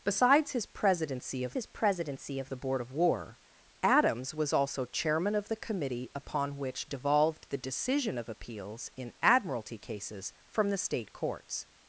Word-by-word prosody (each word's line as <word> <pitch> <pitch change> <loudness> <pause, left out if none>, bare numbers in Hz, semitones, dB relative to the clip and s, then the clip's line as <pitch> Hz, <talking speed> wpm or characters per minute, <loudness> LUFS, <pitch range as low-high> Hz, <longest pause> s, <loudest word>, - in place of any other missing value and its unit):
Besides 255 +9 +6
his 240 -5 -1
presidency 145 -9 0
of 125 - -5
his 255 - -3
presidency 155 -9 -1
of 135 0 -6
the 135 - -5
board 130 0 -1
of 120 +2 -9
war, 170 +4 +1 0.4
Adams 130 +5 +4
was 155 -2 -1
also 140 -2 +2
chairman 160 - +1
of 210 -1 -1
the 225 - -1
committee 135 - -4
upon 140 0 -3
which 130 -2 -4
devolved 150 +3 +2
the 140 - -2
decision 140 - 0
of 120 -1 -5
appeals 110 0 -8
in 125 -2 -9
admiralty 135 - +4
cases 105 -2 -7
from 215 -2 +1
the 200 - +1
State 120 - -2
courts. - - -4
140 Hz, 160 wpm, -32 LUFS, 125-195 Hz, 0.4 s, Besides